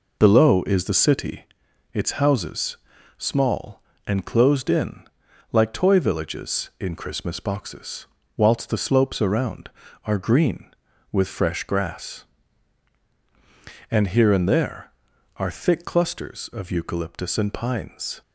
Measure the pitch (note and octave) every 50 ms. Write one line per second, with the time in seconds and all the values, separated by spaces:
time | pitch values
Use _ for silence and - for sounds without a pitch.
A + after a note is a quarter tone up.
0 | _ _ _ _ A2 G2+ G2+ B2 D#3 D3 G2+ F#2 - - G2+ F#2 - - G2 -
1 | - D3+ C#3 - - - - - - _ _ _ _ _ _ _ _ _ _ A2
2 | F#2+ - - - C#3 D3 C#3+ A2+ F#2 - - - - - - _ _ _ _ _
3 | _ _ _ _ - - - C#3 C3+ B2+ F#2+ - - - - _ _ _ _ _
4 | _ - G2+ G2 - - - A#2 B2 C#3 D3 C3+ - - E3 E3 G#2+ - - -
5 | - _ _ _ _ _ _ _ _ _ - A2+ A2+ A2+ - - - F#3+ G3 F#3
6 | D3 A2 E2 D#2 E2 - - - G#1 - - - - - _ _ G#2 F#2 E2+ -
7 | - - - - - F2 E2+ - _ G#2 G2 G2 _ - - - - - - -
8 | - _ _ _ _ _ _ - G#2+ G#2+ A#2+ - - - A#2 G2+ - - C3+ C3
9 | C3+ C3+ - - A2 F#2+ G2+ A2+ C3 A2+ - - - - _ _ - - - _
10 | _ - G#2+ G2 - - A2+ D3 - - - - - _ _ _ _ _ _ _
11 | _ _ - G2 F#2+ - - - F#2+ E2 F2 - - - G2 G2 G2 E2+ - -
12 | - - - - - _ _ _ _ _ _ _ _ _ _ _ _ _ _ _
13 | _ _ _ _ _ _ _ _ _ _ _ _ _ - - - - _ A#2 A2
14 | G#2 F2+ F2+ A#2+ A2+ G#2+ G2+ F#2 F2+ F2+ A#2+ E3 C#3+ - - - - _ _ _
15 | _ _ _ _ _ _ _ - G2 F#2 - - - - F3 F3+ - - - F3
16 | F3 - - - D2 - - - - - - - F#2 - F2+ E2+ E2 - E2+ E2+
17 | E2 D#2 _ - F#2 - - - G#2 G2+ - - A#2+ B2 B2+ G#2+ - - - -
18 | - - - - _ _